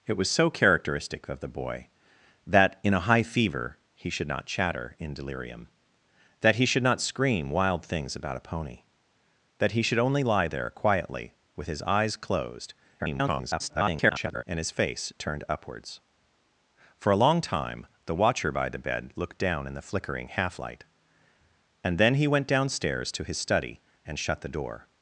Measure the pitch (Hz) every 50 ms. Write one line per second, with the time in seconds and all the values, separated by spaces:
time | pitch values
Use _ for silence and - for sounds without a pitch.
0 | _ - 107 95 95 - - - 165 165 - - 120 101 87 76 - - 71 73
1 | - - - 67 - - 69 67 - 65 62 71 64 62 60 62 62 _ _ _
2 | _ _ _ _ _ _ _ _ _ 90 87 98 95 92 - _ - 104 101 92
3 | 87 120 113 117 110 - - 123 117 92 71 64 60 62 - _ _ _ _ _
4 | - 90 - - 82 71 69 67 - - - - 95 87 71 64 60 62 - _
5 | 82 76 71 71 69 69 67 64 64 60 58 57 57 - _ _ _ _ _ _
6 | _ _ _ _ _ _ _ _ - 113 110 113 131 123 - 135 120 131 117 -
7 | - - - - 131 139 117 87 71 69 73 90 95 95 90 82 - - 90 80
8 | 69 64 - 67 71 73 64 64 - - - 82 78 67 62 - _ _ _ _
9 | _ _ _ _ _ _ _ _ _ _ _ _ 110 104 98 117 113 - 123 113
10 | 120 131 139 143 135 120 104 98 87 80 76 65 60 57 _ - - 107 101 90
11 | - - 67 62 58 - _ _ _ _ _ - 80 90 78 71 - - 98 104
12 | 110 110 104 - - - 101 82 64 60 60 58 - - - _ _ _ _ _
13 | - 78 71 69 139 139 78 65 65 67 85 82 - - - - 101 104 82 73
14 | - 110 - - - 92 - 60 - - 90 80 82 - - - 107 71 62 -
15 | - - - _ - - 76 73 - - 80 - - - 60 55 - - - -
16 | _ _ _ _ _ _ _ _ _ _ _ _ _ _ _ _ - _ _ _
17 | - 107 98 98 120 143 165 170 - - - 78 65 60 60 58 - - _ _
18 | _ - 85 82 104 117 - - - 78 67 69 65 65 65 65 65 67 62 58
19 | 62 64 - - 87 - - _ 95 92 85 73 69 69 67 69 - - - 95
20 | - - 69 64 62 64 - - 92 87 - - 62 60 58 - - _ _ _
21 | _ _ _ _ _ _ _ _ _ _ _ _ _ _ _ _ - 90 87 85
22 | 107 117 135 139 151 147 143 143 135 - 139 135 135 135 - - - 80 67 62
23 | 62 - - - 92 - 78 - - - 107 85 65 60 - - _ _ _ _
24 | _ - 78 73 - - 78 - - 71 67 78 67 60 57 57 - _ _ _